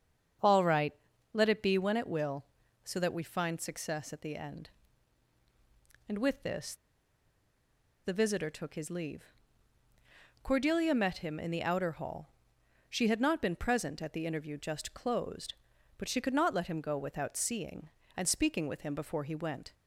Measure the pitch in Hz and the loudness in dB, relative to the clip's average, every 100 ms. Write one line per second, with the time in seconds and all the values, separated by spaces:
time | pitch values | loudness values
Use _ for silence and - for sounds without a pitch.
0 | _ _ _ _ 208 196 175 151 151 - | _ _ _ _ 8 8 8 6 4 -4
1 | _ _ _ 214 220 214 202 190 190 220 | _ _ _ 4 4 6 4 4 4 0
2 | - 160 147 139 - _ _ _ - 185 | 0 0 0 -4 -10 _ _ _ -8 0
3 | 175 170 160 - 170 165 - - - 151 | 0 0 -4 -2 -2 -2 -6 -6 -4 -4
4 | - 151 156 147 147 165 156 _ _ _ | -4 -10 -8 -8 -8 -10 -16 _ _ _
5 | _ _ _ _ _ _ _ _ _ - | _ _ _ _ _ _ _ _ _ -20
6 | - 202 277 269 - - - - _ _ | -6 0 0 0 -6 -6 -8 -14 _ _
7 | _ _ _ _ _ _ _ _ _ _ | _ _ _ _ _ _ _ _ _ _
8 | - 185 220 196 156 - 156 - 151 175 | -4 2 2 2 -2 -6 -8 -8 -6 -4
9 | 156 - - _ _ _ _ _ _ _ | -4 -8 -16 _ _ _ _ _ _ _
10 | _ - - _ - 262 285 330 320 262 | _ -20 -20 _ 0 2 4 2 4 2
11 | 190 - 170 156 165 165 165 180 175 156 | 2 -2 -6 -4 -4 -2 0 0 0 -4
12 | - - - _ _ _ _ _ _ - | -8 -10 -14 _ _ _ _ _ _ 2
13 | 226 226 277 320 202 170 - 240 151 156 | 2 4 2 2 0 -2 0 0 0 -6
14 | 156 160 160 160 151 147 160 151 - - | -8 -4 -4 -4 -6 -8 -6 -6 -8 -6
15 | 247 226 - - - - _ _ _ - | -2 -2 -2 -8 -12 -14 _ _ _ -10
16 | - 254 - 269 320 185 170 160 151 143 | -2 -2 0 2 2 2 -2 -4 -2 -2
17 | 139 - 143 - - 233 - - 156 _ | -4 -4 -4 -2 -2 -2 -6 -10 -16 _
18 | _ - 180 - 208 - 147 - 151 147 | _ -4 0 2 0 0 -4 -4 -4 -6
19 | 151 156 143 156 165 139 - _ | -4 -4 -4 -4 -4 -6 -10 _